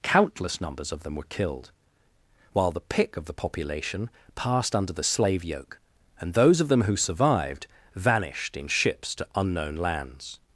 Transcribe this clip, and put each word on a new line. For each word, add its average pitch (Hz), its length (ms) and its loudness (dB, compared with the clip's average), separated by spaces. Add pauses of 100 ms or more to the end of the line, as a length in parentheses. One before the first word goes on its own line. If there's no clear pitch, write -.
Countless - 560 2
numbers 73 320 -6
of 73 120 -8
them 73 120 -8
were - 220 -8
killed, 71 340 -4 (800)
while 92 180 4
the 85 100 -6
pick - 360 -2
of 78 80 -8
the - 120 -10
population 78 720 -6 (260)
passed 127 400 0
under 95 180 0
the 80 100 -6
slave 95 400 2
yoke, 73 360 -8 (400)
and 87 140 -6
those 151 260 8
of 156 100 0
them 127 140 6
who 101 140 2
survived, 85 720 0 (280)
vanished 95 640 0
in 71 100 -8
ships - 480 0
to - 200 -8
unknown 85 400 0
lands. 73 640 -4 (160)